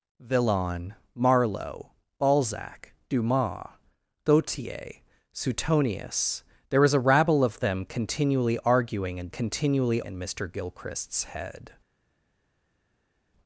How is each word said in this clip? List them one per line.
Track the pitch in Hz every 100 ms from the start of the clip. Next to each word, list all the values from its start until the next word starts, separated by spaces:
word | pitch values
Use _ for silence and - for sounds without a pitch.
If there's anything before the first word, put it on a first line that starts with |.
| _ _
Villon, | 117 127 120 98 90 87 90 - _
Marlowe, | 120 127 127 117 98 78 - - _ _ _
Balzac, | 139 143 117 92 - - - _ _
Dumas, | 127 113 135 107 95 - - _ _ _ _
Gautier, | - 151 - - 120 - - - _ _ _
Suetonius | - 135 120 - 156 135 95 101 - - - _ _ _
there | 135
was | 143
a | 143
rabble | 127 139 160 147
of | 127 -
them | 107 95
continually | 95 - 110 - 143 131 120 117
arguing | 120 123 117 104 92 90
and | 90
continually | - 113 - 147 139 123 117
in | 101 92
Mister | 92 - 95
Gilchrist's | 98 90 - - - - -
head. | - - 85 - - - _ _ _ _ _ _ _ _ _ _ _ _ _ _ _ _